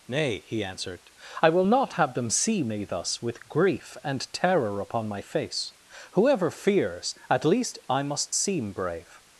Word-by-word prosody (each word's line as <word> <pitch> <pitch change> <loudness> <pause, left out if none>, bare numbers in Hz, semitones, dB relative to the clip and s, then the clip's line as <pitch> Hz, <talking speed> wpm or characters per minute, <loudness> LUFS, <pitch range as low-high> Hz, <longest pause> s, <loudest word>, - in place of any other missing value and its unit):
"Nay," 145 +2 -1
he 110 -2 -3
answered, 95 -2 -9 0.3
"I 165 - +9
will 180 +3 +4
not 245 +2 +4
have 155 -7 +1
them 125 -3 -3
see 210 - +3
me 105 -2 -4
thus - - -3
with - - -7
grief - - +1
and 140 -4 -4
terror 140 - +1
upon 110 +2 -4
my 100 -1 -6
face. - - -3 0.4
Whoever 260 +9 +4
fears, - - 0
at - - +3
least 240 -2 +2
I 135 - +2
must 145 +1 -1
seem 155 - +1
brave. 90 -3 -7
140 Hz, 165 wpm, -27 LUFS, -, 0.4 s, I